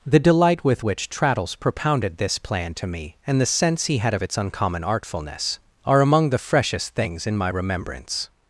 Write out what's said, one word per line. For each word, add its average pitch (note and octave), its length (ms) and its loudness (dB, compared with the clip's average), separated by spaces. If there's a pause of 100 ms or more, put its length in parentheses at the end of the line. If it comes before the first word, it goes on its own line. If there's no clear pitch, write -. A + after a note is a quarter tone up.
The C#3+ 160 6
delight E3+ 440 4
with B2+ 200 2
which G#2 280 -2
Traddles A#2+ 480 -2
propounded A#2 600 -2
this G2+ 200 -2
plan E2+ 360 -6
to - 120 -8
me, E2 300 -8 (100)
and C3+ 140 2
the B2 40 4
sense E3 420 0
he D3+ 100 0
had A2 160 0
of G2 100 -2
its - 160 -4
uncommon F#2 460 -2
artfulness, - 760 -6 (280)
are C#3 140 6
among D3+ 280 4
the B2 100 0
freshest - 540 0
things G2 320 -4
in G#2+ 100 -2
my F#2+ 140 0
remembrance. F2+ 800 -4 (200)